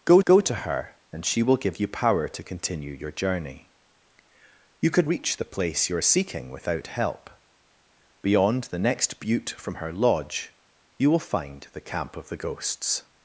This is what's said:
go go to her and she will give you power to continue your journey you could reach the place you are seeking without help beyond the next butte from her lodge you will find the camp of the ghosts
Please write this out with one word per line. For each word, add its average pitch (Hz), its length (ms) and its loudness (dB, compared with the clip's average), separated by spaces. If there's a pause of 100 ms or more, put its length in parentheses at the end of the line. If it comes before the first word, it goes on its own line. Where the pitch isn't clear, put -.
go 175 200 10
go 190 160 8
to 196 140 0
her 73 440 -4 (140)
and 82 120 -8
she - 180 0
will 127 140 6
give 98 240 -2
you 104 80 0
power 98 400 0
to - 160 -10
continue 78 480 -6
your 76 200 -8
journey 87 600 -4 (1080)
you 160 80 2
could 151 200 2
reach - 300 -2
the - 80 -6
place - 440 -2
you 87 80 -2
are 82 60 0
seeking 71 500 0
without 80 380 -4
help - 420 -4 (920)
beyond 101 420 4
the - 140 -8
next - 400 -2
butte 117 320 -2
from - 240 -10
her 82 180 -8
lodge 90 600 0 (440)
you 143 120 4
will 165 80 4
find 69 540 -6
the - 80 -10
camp 76 340 -6
of 80 140 -12
the 87 80 -6
ghosts - 680 -6 (200)